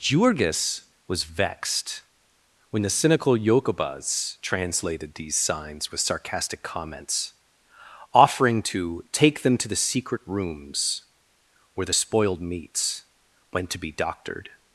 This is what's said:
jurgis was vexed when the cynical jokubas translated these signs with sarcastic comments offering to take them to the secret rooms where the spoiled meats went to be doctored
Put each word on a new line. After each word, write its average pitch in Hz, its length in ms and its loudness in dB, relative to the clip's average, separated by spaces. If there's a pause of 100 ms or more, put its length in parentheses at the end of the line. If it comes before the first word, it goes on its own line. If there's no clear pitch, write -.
jurgis 147 840 2 (220)
was 85 180 -2
vexed - 760 -4 (680)
when 107 140 0
the 98 40 0
cynical 147 480 4
jokubas 104 1080 0
translated 82 760 -4
these 76 200 -6
signs 76 540 -4
with 85 100 -6
sarcastic - 640 -4
comments - 720 -8 (800)
offering 120 480 6
to 87 480 -4
take 147 320 4
them 127 160 4
to - 100 -4
the 104 60 -2
secret - 500 -2
rooms 82 840 -4 (680)
where 95 100 -2
the 87 120 0
spoiled 98 480 2
meats - 640 -4 (480)
went 90 160 -2
to - 80 -6
be 82 120 -8
doctored - 600 -6 (240)